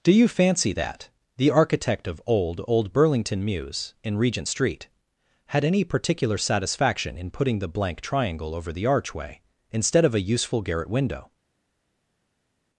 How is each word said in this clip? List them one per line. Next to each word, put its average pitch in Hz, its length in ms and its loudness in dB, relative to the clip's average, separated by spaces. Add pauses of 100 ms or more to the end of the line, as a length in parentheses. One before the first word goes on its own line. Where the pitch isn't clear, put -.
Do 170 80 6
you 226 160 8
fancy 180 460 0
that - 360 -6 (280)
the 135 140 4
architect 143 560 2
of - 180 -8
old 92 420 0
old 113 240 0
Burlington 113 540 2
Mews, 82 480 -6 (100)
in 104 140 -4
Regent 107 320 -2
Street, - 400 -4 (600)
had 143 180 0
any 190 180 2
particular 127 540 0
satisfaction 101 800 0
in 90 140 -6
putting 120 300 -2
the 92 80 -4
blank 90 340 -4
triangle 82 520 -4
over 85 180 -6
the 90 120 -4
archway, 85 560 -2 (300)
instead 160 340 4
of 131 80 4
a 107 80 2
useful 113 400 0
garret 85 300 -4
window? 113 400 -2 (1500)